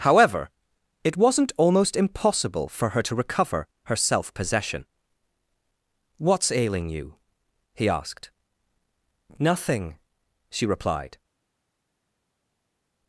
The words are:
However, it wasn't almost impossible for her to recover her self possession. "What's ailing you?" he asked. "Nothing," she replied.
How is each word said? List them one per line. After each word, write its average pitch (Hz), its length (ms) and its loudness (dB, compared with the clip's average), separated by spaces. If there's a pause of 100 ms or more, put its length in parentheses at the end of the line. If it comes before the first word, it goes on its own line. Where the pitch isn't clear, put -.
However, 139 480 4 (540)
it 160 120 0
wasn't 254 420 4
almost 180 380 4
impossible 123 720 0
for - 220 -2
her 113 140 0
to - 100 -4
recover 117 540 -2 (160)
her - 120 -4
self - 380 -2
possession. - 520 -4 (1300)
"What's 175 340 0
ailing 101 380 -2
you?" 78 280 -10 (580)
he 110 120 -2
asked. - 440 -4 (1040)
"Nothing," 135 640 -2 (500)
she - 160 -2
replied. 85 540 -4 (1900)